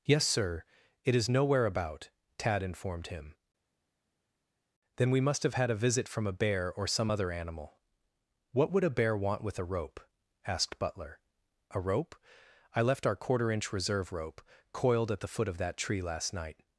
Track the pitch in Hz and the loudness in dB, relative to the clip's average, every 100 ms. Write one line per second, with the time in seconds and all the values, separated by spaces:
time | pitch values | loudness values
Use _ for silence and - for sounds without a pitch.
0 | - 151 - - 95 85 - _ _ _ | 4 4 4 0 0 -4 -10 _ _ _
1 | - 123 110 127 143 135 110 92 82 76 | 2 2 4 2 4 4 2 0 -4 -8
2 | - _ _ - 117 101 92 87 98 85 | -16 _ _ -4 0 0 -2 -6 -6 -6
3 | 87 87 76 - _ _ _ _ _ _ | -8 -10 -12 -20 _ _ _ _ _ _
4 | _ _ _ _ _ _ _ _ _ - | _ _ _ _ _ _ _ _ _ 0
5 | 127 131 135 143 143 123 123 107 123 120 | 4 4 2 2 0 2 0 2 2 2
6 | - - 104 92 107 98 90 92 98 - | -2 -2 -2 0 2 2 -2 -4 -2 0
7 | 110 107 113 85 85 80 76 _ _ _ | 0 0 0 -2 -6 -10 -14 _ _ _
8 | _ _ _ _ _ 123 156 190 180 123 | _ _ _ _ _ 2 4 4 2 2
9 | 113 107 98 104 107 - 87 92 73 - | 2 2 0 0 -4 -4 -4 -4 -4 -12
10 | - _ _ _ - 87 - - 90 - | -20 _ _ _ -6 -4 -4 -2 -4 -4
11 | 73 - _ _ _ _ _ 98 90 107 | -14 -14 _ _ _ _ _ -4 0 0
12 | 170 - _ - - - _ 120 117 135 | -2 -14 _ -20 -20 -20 _ 0 2 2
13 | 123 101 - 127 117 110 - 101 90 101 | 0 -2 0 0 2 0 -2 -4 0 -2
14 | 92 87 80 - _ - _ - 131 117 | -2 -6 -8 -12 _ -20 _ 0 2 4
15 | 113 101 - - 101 87 87 - - 101 | 2 -2 -4 -2 -2 -2 -4 -4 -2 -2
16 | 87 80 - 95 80 - _ | -2 -4 -4 -6 -8 -12 _